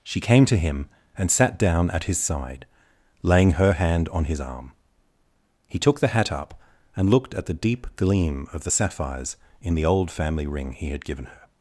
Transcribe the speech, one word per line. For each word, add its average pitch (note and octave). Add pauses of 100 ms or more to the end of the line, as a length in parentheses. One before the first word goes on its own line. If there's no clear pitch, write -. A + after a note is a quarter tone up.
She -
came B2
to B2
him D2 (280)
and F#2+
sat -
down F2
at -
his F2+
side, C2 (560)
laying F2+
her F#2+
hand E2+
on E2
his D2+
arm. B1+ (960)
He -
took C#3+
the C3
hat A2
up D2+ (360)
and F#2+
looked B2+
at F2+
the -
deep A#2 (100)
gleam E2+
of D#2
the -
sapphires C2+ (240)
in E2+
the D#2
old F#2
family D#2
ring C#2
he D2
had D2
given C2+
her. - (140)